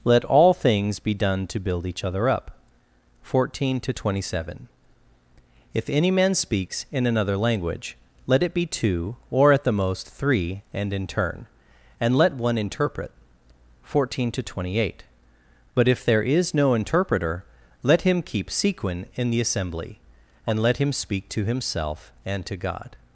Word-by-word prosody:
Let 120 Hz, 0 st, +5 dB
all 170 Hz, +6 st, +8 dB
things 105 Hz, -, +2 dB
be 105 Hz, +3 st, -2 dB
done 95 Hz, -2 st, -1 dB
to 110 Hz, -, -5 dB
build 90 Hz, -2 st, -3 dB
each 90 Hz, 0 st, -6 dB
other 95 Hz, +5 st, -1 dB
up. 130 Hz, -, 0 dB, 0.7 s
Fourteen 130 Hz, 0 st, 0 dB
to 130 Hz, -, -3 dB
twenty 100 Hz, -5 st, -3 dB
seven 85 Hz, -1 st, -7 dB, 1.1 s
If -, -, -2 dB
any 155 Hz, +6 st, +3 dB
man 190 Hz, 0 st, +4 dB
speaks 100 Hz, -, -1 dB
in 130 Hz, -3 st, 0 dB
another 105 Hz, -4 st, +1 dB
language, 105 Hz, -6 st, -2 dB, 0.3 s
let 130 Hz, +1 st, +4 dB
it 175 Hz, -2 st, 0 dB
be 175 Hz, -1 st, 0 dB
two, 100 Hz, -, -2 dB
or 140 Hz, +3 st, +7 dB
at 140 Hz, +1 st, +2 dB
the 125 Hz, -, +2 dB
most 95 Hz, -3 st, -2 dB
three, 100 Hz, -9 st, -1 dB
and 100 Hz, 0 st, -3 dB
in 100 Hz, -1 st, -3 dB
turn; 90 Hz, -, -3 dB, 0.5 s
and 120 Hz, +2 st, +2 dB
let 175 Hz, +5 st, +5 dB
one 120 Hz, -2 st, -1 dB
interpret. 105 Hz, -3 st, -3 dB, 0.7 s
Fourteen 130 Hz, -4 st, -1 dB
to 130 Hz, -, -4 dB
twenty 95 Hz, -4 st, -6 dB
eight 110 Hz, -5 st, -1 dB, 0.7 s
But 120 Hz, -, +4 dB
if 125 Hz, -1 st, +3 dB
there 110 Hz, -3 st, +4 dB
is 165 Hz, +7 st, +2 dB
no 140 Hz, -3 st, +4 dB
interpreter, 105 Hz, -, 0 dB, 0.4 s
let 175 Hz, -, +5 dB
him 180 Hz, -2 st, +2 dB
keep 105 Hz, -9 st, -5 dB
sequin 95 Hz, -, -1 dB
in 125 Hz, -1 st, -1 dB
the 120 Hz, 0 st, +1 dB
assembly, 90 Hz, -7 st, -3 dB, 0.5 s
and 110 Hz, -1 st, +1 dB
let 120 Hz, +2 st, +3 dB
him 140 Hz, 0 st, +1 dB
speak 105 Hz, -8 st, -4 dB
to 110 Hz, -, -3 dB
himself, 90 Hz, -10 st, -3 dB
and 95 Hz, -1 st, -4 dB
to -, -, -6 dB
God. -, -, -7 dB
115 Hz, 165 wpm, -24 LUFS, 95-130 Hz, 1.1 s, all